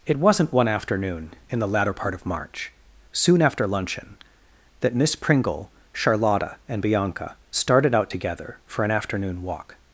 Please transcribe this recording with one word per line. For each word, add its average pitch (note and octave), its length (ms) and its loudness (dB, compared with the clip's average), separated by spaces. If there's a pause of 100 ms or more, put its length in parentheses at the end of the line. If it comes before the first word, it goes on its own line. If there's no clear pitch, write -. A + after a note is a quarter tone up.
It D3 120 0
wasn't E3+ 380 4
one B2 160 4
afternoon F#2+ 640 -2 (160)
in A#2+ 80 -2
the G#2+ 80 0
latter G2+ 260 0
part F#2+ 220 -4
of F2+ 100 -14
March - 480 -6 (380)
soon F3 320 4
after B2+ 240 2
luncheon F#2+ 500 -6 (640)
that A#2+ 160 0
Miss C#3 220 2
Pringle, G2+ 540 0 (220)
Charlotta G#2+ 640 0 (120)
and G#2 160 -4
Bianca G2+ 540 -2 (140)
started C3 440 2
out G#2+ 160 0
together E2+ 580 -8
for - 180 -2
an G#2 60 0
afternoon G2 520 -4
walk. F2+ 340 -10 (160)